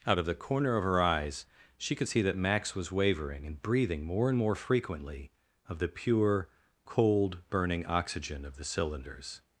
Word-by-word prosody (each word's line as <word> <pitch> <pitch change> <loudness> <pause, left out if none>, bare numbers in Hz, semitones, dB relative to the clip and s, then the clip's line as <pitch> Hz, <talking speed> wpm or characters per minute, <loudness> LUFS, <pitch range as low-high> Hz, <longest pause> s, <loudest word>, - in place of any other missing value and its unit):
Out 100 -4 +4
of 90 - 0
the 85 0 -1
corner 135 -4 0
of 105 - +1
her 90 -1 +3
eyes 75 -5 +1 0.3
she 150 - -2
could 140 -1 -2
see 115 - +2
that 95 -2 +1
Max 105 +3 +1
was 90 -3 -5
wavering 80 -7 0
and 75 -2 -11
breathing 110 - +1
more 105 +10 +1
and 130 - +2
more 110 -3 +2
frequently 75 - -3 0.4
of - - -8
the 90 - 0
pure, 100 +1 +2 0.4
cold, 100 -5 +3
burning 90 -3 0
oxygen 85 -4 -3
of 70 -1 -13
the - - -12
cylinders. 75 -5 -5
90 Hz, 180 wpm, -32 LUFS, 80-105 Hz, 0.4 s, Out